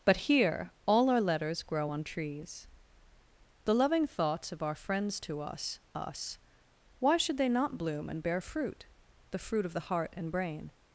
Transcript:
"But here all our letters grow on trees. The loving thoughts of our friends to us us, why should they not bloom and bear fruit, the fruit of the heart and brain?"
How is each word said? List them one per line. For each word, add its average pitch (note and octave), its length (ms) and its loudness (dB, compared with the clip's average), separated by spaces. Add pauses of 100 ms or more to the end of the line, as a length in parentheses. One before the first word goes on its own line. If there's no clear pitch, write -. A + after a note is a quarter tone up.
"But F#3+ 140 6
here G3+ 540 2 (160)
all A#3+ 240 6
our B3 100 4
letters D#3+ 400 0
grow D3+ 300 -2
on D3 140 -4
trees. D3+ 640 -8 (960)
The G#3+ 100 4
loving D4 320 4
thoughts D#3+ 440 -2
of D#3+ 120 -6
our D3+ 120 -2
friends G3 460 -4
to D3 200 -6
us - 380 -8 (140)
us, - 460 -8 (600)
why D4 180 6
should D#4+ 200 0
they C4+ 120 4
not B3 280 0
bloom D#3 320 -4
and D#3+ 140 -6
bear F3 180 0
fruit, - 460 -6 (460)
the F#3+ 80 -4
fruit G#3+ 260 -2
of E3+ 80 -4
the E3+ 160 -6
heart E3+ 260 -2
and D#3+ 160 -6
brain?" D#3 420 -4 (220)